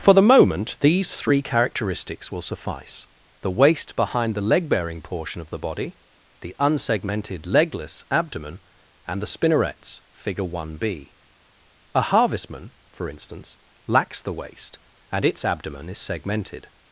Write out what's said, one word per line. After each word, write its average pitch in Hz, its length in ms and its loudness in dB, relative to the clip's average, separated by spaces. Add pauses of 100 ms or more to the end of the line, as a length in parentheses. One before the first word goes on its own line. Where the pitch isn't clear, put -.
For 190 140 8
the 202 120 8
moment 113 520 6
these 175 360 2
three 139 280 2
characteristics - 880 -2
will 90 100 -4
suffice, - 640 -8 (380)
the 98 80 0
"waist" 135 440 4
behind 113 380 0
the 101 140 -2
leg 160 200 2
bearing 85 320 0
portion 82 420 -8
of 80 100 -10
the 82 80 -8
body, 82 360 -6 (440)
the - 200 -10
unsegmented, 104 880 -2
legless, 98 640 0
abdomen, 95 500 -2 (500)
and 95 120 -4
the 92 60 -2
spinnerets - 760 0 (120)
(figure 95 320 -4
one 80 320 -6
B). 82 380 -6 (760)
A - 80 4
harvestman, 127 720 0 (200)
for 85 180 -6
instance, - 480 -12 (300)
lacks - 340 0
the 98 100 -6
waist, - 460 -10 (320)
and 101 160 0
its - 180 0
abdomen 80 460 -4
is 90 80 -8
segmented. 95 720 -4 (240)